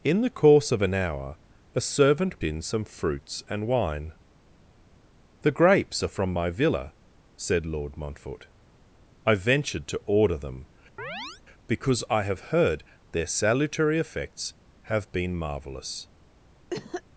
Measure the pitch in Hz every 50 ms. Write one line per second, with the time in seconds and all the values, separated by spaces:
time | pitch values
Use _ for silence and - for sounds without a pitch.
0 | - 139 170 208 247 240 - - - 151 147 147 - - 127 98 104 92 95 95
1 | 92 85 76 69 67 67 69 - - _ - - _ - - 127 - - - -
2 | 139 139 147 147 185 190 - - - 78 76 78 - - - 110 104 - - -
3 | - 82 73 69 - - - - - - 104 104 107 113 131 123 104 80 76 76
4 | 76 80 - - - _ _ - _ - - _ - - - - - - - -
5 | - _ _ - - _ _ _ - 151 135 - 165 180 202 156 - - - -
6 | - - - - 98 92 90 87 85 87 85 98 143 165 113 67 65 71 - -
7 | - - - - - _ _ - - - 95 85 80 82 78 76 73 71 69 78
8 | 76 71 71 - - - 65 - - - _ _ _ _ - _ - - _ -
9 | - - - - - 113 110 98 90 117 131 147 143 - - 85 73 - - -
10 | - - 104 104 107 95 85 73 71 69 65 64 67 - - - - - _ -
11 | - 554 - 784 1017 1077 1077 - - - - _ _ - 120 - - 135 127 110
12 | - - 123 110 98 101 98 92 - - 156 170 165 98 78 76 - - - _
13 | _ - - 85 80 - - - 104 104 120 135 151 147 - - 156 151 156 165
14 | 156 - - 82 69 - _ - - - - - - - _ - - - 107 110
15 | 98 _ - 92 90 90 90 85 80 76 73 71 69 69 65 64 - - - -
16 | - - - _ - - _ _ _ - - _ - - - 440 - - - 349
17 | _ - -